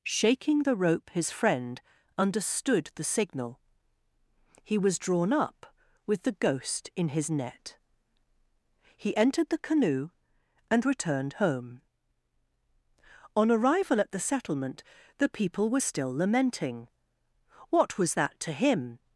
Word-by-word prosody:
Shaking 280 +6 +3
the 275 -3 +2
rope 170 -4 +1
his 170 -3 -1
friend 125 - 0 0.4
understood 195 - +1
the 160 - -8
signal. 135 - -2 1.0
He 215 - -1
was 195 -4 +2
drawn 180 +4 +1
up 300 - -2 0.3
with 210 0 -1
the 260 - 0
ghost 135 -8 -2
in 175 -4 -1
his 155 +1 -2
net. 145 -6 -6 1.2
He 205 - -3
entered 275 +9 +3
the 330 - -1
canoe 165 - +1 0.6
and 235 +2 +4
returned 145 - -1
home. 125 - -2 1.5
On 215 +2 +5
arrival 270 - +4
at - - -2
the 195 - -5
settlement 160 - -3 0.3
the 280 0 +2
people 205 +1 -1
were 275 +3 +2
still 135 - -1
lamenting. 175 - 0 0.8
What 330 -7 +3
was 180 -5 +2
that 160 -4 -1
to 165 - -4
him? 145 - 0
195 Hz, 125 wpm, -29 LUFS, -, 1.5 s, On